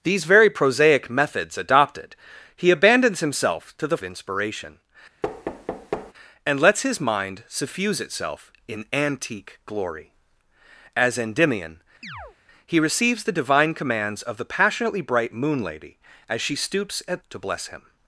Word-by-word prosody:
These 185 Hz, +2 st, 0 dB
very 210 Hz, +6 st, +9 dB
prosaic 145 Hz, -3 st, +4 dB
methods 120 Hz, -, -2 dB
adopted, -, -, +2 dB, 0.4 s
he 180 Hz, -, +4 dB
abandons 215 Hz, +1 st, +6 dB
himself 150 Hz, -5 st, -2 dB
to 155 Hz, -, -4 dB
the 165 Hz, +1 st, -2 dB
inspiration, 95 Hz, +3 st, -7 dB, 1.7 s
and 145 Hz, -1 st, +1 dB
lets 205 Hz, +7 st, +6 dB
his 255 Hz, -9 st, -2 dB
mind 100 Hz, -5 st, -3 dB
suffuse 190 Hz, +8 st, -3 dB
itself -, -, -8 dB, 0.2 s
in 110 Hz, -2 st, -10 dB
antique 135 Hz, -8 st, -4 dB
glory. -, -, -8 dB, 0.8 s
As 125 Hz, 0 st, +2 dB
Endymion, 110 Hz, -, -1 dB, 0.9 s
he 165 Hz, -, +2 dB
receives 220 Hz, +8 st, +1 dB
the 225 Hz, -, -2 dB
divine 155 Hz, -1 st, +3 dB
commands 105 Hz, -7 st, -3 dB
of 120 Hz, -2 st, -9 dB
the -, -, -8 dB
passionately 210 Hz, -1 st, +1 dB
bright 120 Hz, -7 st, -1 dB
Moon 135 Hz, +2 st, -3 dB
Lady, 75 Hz, -1 st, -12 dB, 0.3 s
as 110 Hz, +2 st, -4 dB
she 145 Hz, -, -2 dB
stoops 195 Hz, +6 st, -3 dB
at 180 Hz, 0 st, -6 dB
to -, -, -13 dB
bless -, -, -7 dB
him. -, -, -17 dB
145 Hz, 135 wpm, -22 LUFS, 115-180 Hz, 1.7 s, very